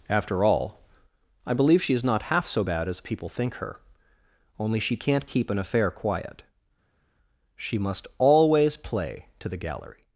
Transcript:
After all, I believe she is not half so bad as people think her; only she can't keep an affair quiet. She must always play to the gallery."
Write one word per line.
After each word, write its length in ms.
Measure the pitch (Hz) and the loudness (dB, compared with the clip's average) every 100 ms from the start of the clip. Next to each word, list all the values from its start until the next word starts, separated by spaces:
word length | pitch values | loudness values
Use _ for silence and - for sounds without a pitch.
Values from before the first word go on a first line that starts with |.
| - | 0
After 340 | 104 - 92 | -2 0 2
all, 360 | 104 76 65 - _ _ _ _ _ _ | 4 4 0 -10 _ _ _ _ _ _
I 80 | - | -4
believe 300 | 127 143 180 | 2 6 4
she 100 | - | 4
is 100 | 123 | 0
not 200 | 127 110 | 2 0
half 240 | - 170 - | 0 -2 0
so 160 | - | -2
bad 260 | 90 82 85 | 0 -2 -4
as 120 | 90 | -6
people 300 | - 110 85 | -8 -8 -6
think 260 | - 123 - | -4 -4 -4
her; 260 | - - - _ _ _ _ _ _ - | -12 -12 -20 _ _ _ _ _ _ -6
only 220 | 107 110 | -2 -2
she 160 | - 117 | -2 -2
can't 320 | - 139 - | 0 0 0
keep 240 | 127 113 | -4 0
an 80 | 101 | -2
affair 340 | 95 117 98 | 0 0 0
quiet. 520 | - 107 87 82 - _ _ _ _ _ _ _ _ _ _ _ | 0 -4 -2 -6 -16 _ _ _ _ _ _ _ _ _ _ _
She 220 | _ - 107 | _ -6 -2
must 300 | 98 95 - _ | -2 -4 -8 _
always 580 | 131 151 160 151 151 - | 6 6 6 4 2 -2
play 520 | - 107 76 53 - _ | -6 -4 -4 -10 -18 _
to 100 | 104 | -10
the 80 | 90 | -8
gallery." 480 | 82 69 - - _ | -8 -8 -12 -20 _